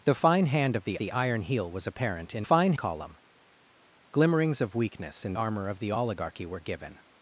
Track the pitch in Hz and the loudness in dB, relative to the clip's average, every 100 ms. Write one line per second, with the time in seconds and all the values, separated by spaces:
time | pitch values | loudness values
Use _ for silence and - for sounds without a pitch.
0 | - 135 165 180 170 147 135 113 - 95 | 2 4 4 4 4 2 2 0 -2 -4
1 | 98 117 127 117 90 127 87 90 95 - | -2 -2 0 -2 -2 -2 -2 -4 -8 -4
2 | 120 87 85 117 104 165 190 151 95 78 | -4 -4 -6 -8 2 4 4 2 -2 -6
3 | 76 - _ _ _ _ _ _ _ _ | -10 -16 _ _ _ _ _ _ _ _
4 | _ 143 160 165 160 139 113 117 113 - | _ 2 4 4 2 2 0 0 0 -2
5 | 78 - 101 98 113 107 98 98 104 107 | -10 -6 -4 -2 -2 -2 -4 -4 -2 0
6 | 120 92 80 - 87 90 - 82 76 - | -2 -2 -6 -6 -8 -8 -8 -8 -10 -18
7 | - _ | -20 _